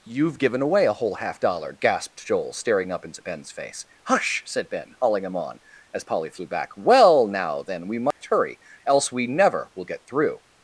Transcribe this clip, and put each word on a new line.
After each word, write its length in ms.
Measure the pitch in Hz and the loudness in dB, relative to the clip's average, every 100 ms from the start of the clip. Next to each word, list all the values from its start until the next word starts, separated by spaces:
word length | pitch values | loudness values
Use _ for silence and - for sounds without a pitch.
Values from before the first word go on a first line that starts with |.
"You've 360 | - 123 160 127 | -8 -2 -2 2
given 240 | 131 123 | 0 2
away 240 | 143 202 139 | 0 2 2
a 60 | |
whole 200 | - 113 | 2 -2
half 260 | - 104 - | -2 -6 0
dollar," 340 | 107 87 73 | 0 0 -6
gasped 520 | 71 117 90 - - | 0 0 0 -6 -14
Joel, 280 | - 98 69 | -2 -2 -2
staring 380 | - - 101 92 | -6 0 0 0
up 140 | 87 | -6
into 160 | 82 80 | -8 -14
Ben's 300 | 95 80 69 | -10 -10 -12
face. 340 | - 64 - - _ | -14 -14 -14 -18 _
"Hush!" 360 | - 254 - - - | -2 -2 0 -6 -4
said 200 | 127 90 | -6 -4
Ben, 280 | 90 - - | -8 -10 -2
hauling 240 | 120 104 | 0 0
him 120 | 92 | -2
on, 240 | 92 71 58 - - _ | -6 -6 -12 -20 -20 _
as 100 | 98 | -12
Polly 280 | - 101 80 | -4 -4 -4
flew 180 | - 85 | -10 -8
back; 220 | 85 76 - | -6 -6 -2
"well, 500 | 120 262 208 151 110 | 4 8 10 8 4
now, 360 | 98 85 71 | 0 -2 -4
then, 220 | 76 90 90 | -6 -8 -6
we 140 | 117 | -2
must 280 | 127 - - | -2 -4 -2
hurry, 340 | 202 78 - - - - | 0 0 -6 -20 -8 2
else 260 | 139 - | 2 2
we 160 | 123 120 | -4 -2
never 440 | 147 190 82 62 92 | 2 2 2 -6 -12
will 80 | |
get 240 | 87 85 - | -10 -10 -6
through." 340 | 131 131 - _ _ | -2 0 -2 _ _